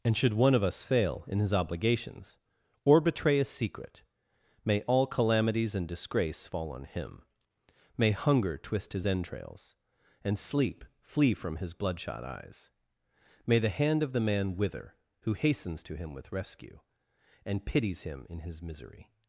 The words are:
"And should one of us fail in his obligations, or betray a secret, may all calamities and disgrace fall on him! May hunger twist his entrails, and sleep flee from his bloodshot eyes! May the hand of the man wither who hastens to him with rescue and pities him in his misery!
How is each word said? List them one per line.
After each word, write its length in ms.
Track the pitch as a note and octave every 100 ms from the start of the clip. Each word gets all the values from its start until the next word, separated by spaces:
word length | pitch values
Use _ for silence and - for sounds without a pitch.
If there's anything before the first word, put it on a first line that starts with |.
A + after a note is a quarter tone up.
"And 140 | B2 A2
should 160 | B2+
one 220 | G#2 C3+
of 80 | B2+
us 200 | G2 -
fail 400 | - B2+ F#2 A#1+ -
in 120 | G2+
his 140 | G#2
obligations, 840 | G2 E2+ F2 A2 A#2+ - - - - _ _ _ _
or 140 | C#3+ D#3
betray 400 | D#3+ D#3+ D#3+ C#3+
a 60 |
secret, 560 | C3+ - A2+ - - - _ _ _ _ _ _
may 160 | A2 G#2
all 260 | - B2+ C3
calamities 680 | - A2+ A2 A2 A2 A2+
and 140 | G2+ E2+
disgrace 580 | E2+ - A#2 E2 -
fall 260 | - E2+ D#2+
on 140 | B1+
him! 380 | C#2 F2 B1 G1+ _ _ _ _ _ _ _ -
May 140 | A2
hunger 480 | G2+ - C#3 F#2+ C#2+
twist 340 | - G#2 -
his 140 | G2
entrails, 720 | G2 F#2 E2+ - G1+ - - _ _ _ _ _
and 160 | G2+ G2+
sleep 460 | - C#3+ A#2+ - - _
flee 320 | _ D3+ C#3+
from 240 | G2 F2 D#2
his 160 | F2
bloodshot 520 | - G2 E2+ - A1
eyes! 460 | B1 G#1+ G1+ - - _ _ _ _ _ _ _ -
May 120 | A#2
the 100 | G#2+
hand 340 | - D3 D#3
of 80 | D3
the 100 | B2+
man 360 | A2 G2+ G2 F2+
wither 380 | G2+ B1 - _ _ _
who 120 | -
hastens 500 | G#2 D#3 C#3 F#2 D#2+
to 120 | -
him 180 | D#2 E2
with 200 | C#2 -
rescue 480 | F#2+ - - - - _ _ _ _ _ _
and 200 | - G2+
pities 380 | - D3+ A2 E2+
him 220 | E2+ C#2 A#1
in 100 | E2+
his 220 | E2+ D#2+
misery! 500 | E2 D2+ A1 - - _